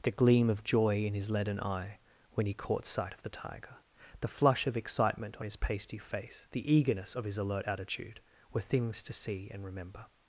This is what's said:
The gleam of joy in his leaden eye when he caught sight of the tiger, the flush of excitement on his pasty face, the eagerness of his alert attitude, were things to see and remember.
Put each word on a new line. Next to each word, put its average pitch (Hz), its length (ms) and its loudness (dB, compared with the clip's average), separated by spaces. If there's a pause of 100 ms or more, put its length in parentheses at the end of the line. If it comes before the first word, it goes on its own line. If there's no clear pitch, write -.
The 123 80 2
gleam 120 380 8
of 104 140 0
joy 107 420 4
in 104 80 -2
his 101 160 -2
leaden 104 300 0
eye 98 400 -4 (320)
when 110 160 0
he 101 80 -2
caught - 320 -2
sight - 260 -2
of - 80 -20
the - 80 -8
tiger, - 480 -12 (440)
the - 60 -2
flush - 380 4
of 120 100 -2
excitement 110 640 0
on - 80 -10
his 104 140 -8
pasty - 400 -2
face, - 540 -10
the 139 220 0
eagerness 123 420 2
of 123 120 -4
his 101 140 -2
alert 98 260 -2
attitude, 95 560 -6 (320)
were 107 100 0
things 117 420 -2
to - 80 -4
see 98 400 -4
and 98 120 -10
remember. 95 420 -10 (220)